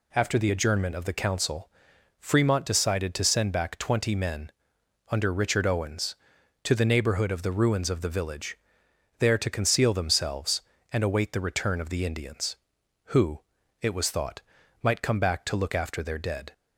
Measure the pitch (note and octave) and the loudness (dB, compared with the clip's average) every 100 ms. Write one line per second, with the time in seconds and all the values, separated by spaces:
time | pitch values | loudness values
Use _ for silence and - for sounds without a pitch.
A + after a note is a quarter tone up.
0 | _ A#2+ A#2 B2 G#2+ F#2+ A2+ G#2 F#2 E2 | _ 0 2 2 2 2 2 2 0 -4
1 | F2 - G#2 F#2 - D#2 - _ _ _ | -6 -2 -2 -2 -4 -6 -10 _ _ _
2 | _ _ - D3 C#3 C#3 - - - G2 | _ _ 2 4 4 2 2 0 2 0
3 | F#2 - F#2+ A#2 G#2 F2+ E2 - - A#2 | -2 0 2 2 0 0 -4 -6 -2 0
4 | A2+ G2 F2+ D2+ D#2 _ _ _ _ _ | 0 -2 -2 -4 -10 _ _ _ _ _
5 | _ A2 G2+ F2+ G#2 G#2 F#2+ F2 D#2 D#2 | _ 0 0 0 0 2 2 0 -2 -6
6 | - - _ _ _ _ - A2+ A2+ A#2 | -8 -8 _ _ _ _ 0 2 4 4
7 | A2+ F#2+ G#2 F#2 F#2 F#2 A#2 G2+ F2 F2 | 2 0 0 -2 -2 2 2 2 -2 -4
8 | F2 F2+ D#2+ D2 - - _ _ _ _ | -4 -4 -6 -8 -12 -14 _ _ _ _
9 | _ _ A#2+ A2+ A2+ - G2 - B2 F#2 | _ _ 2 4 0 -2 0 4 4 2
10 | E2 - D#2 C#2 D#2 - _ _ _ A#2+ | 0 0 0 -6 -4 -4 _ _ _ -2
11 | G#2+ G#2 G#2 G2+ F#2 - G#2 F2 D#2+ F2 | 2 0 0 -2 -2 -2 0 0 -2 -2
12 | F2+ D#2+ C2+ C#2+ - - _ _ _ _ | -2 -4 -10 -8 -8 -8 _ _ _ _
13 | - C#3 E2+ D2+ _ _ _ _ A2+ F#2 | 0 2 2 -2 _ _ _ _ -4 -2
14 | - - C#2 - _ _ _ _ A#2+ A#2 | -2 -2 -6 -10 _ _ _ _ 0 0
15 | - A2 F#2+ F2 - G2+ F#2+ F2 D#2+ - | 0 2 2 0 -2 -2 0 -2 -4 -6
16 | D#2+ D#2+ F2 C#2+ C2+ _ _ | -6 -6 -6 -6 -10 _ _